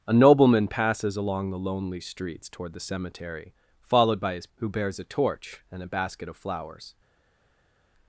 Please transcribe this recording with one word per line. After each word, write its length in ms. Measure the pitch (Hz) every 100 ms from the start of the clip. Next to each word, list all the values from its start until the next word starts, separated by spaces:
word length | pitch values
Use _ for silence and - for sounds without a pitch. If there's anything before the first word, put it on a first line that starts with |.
| -
A 60 |
nobleman 540 | 117 135 143 131 113 104
passes 480 | - 110 110 104
along 360 | 98 101 95 95
the 80 | 92
lonely 400 | 95 95 95 90
streets 500 | - - 90 78 -
toward 240 | - 90
the 60 | 85
cemetery, 720 | - 95 90 - 85 82 80 _ _ _
followed 360 | _ 123 113 104
by 140 | 95
his 140 | 90 - _
who 120 | 110
bears 320 | 107 101 92
a 40 |
torch 560 | 90 - 127 76 - - _
and 120 | 92
a 40 | 90
basket 420 | 98 92 - 82
of 80 | -
flowers. 580 | 101 87 78 - - _ _ _ _ _ _ _ _ _ _ _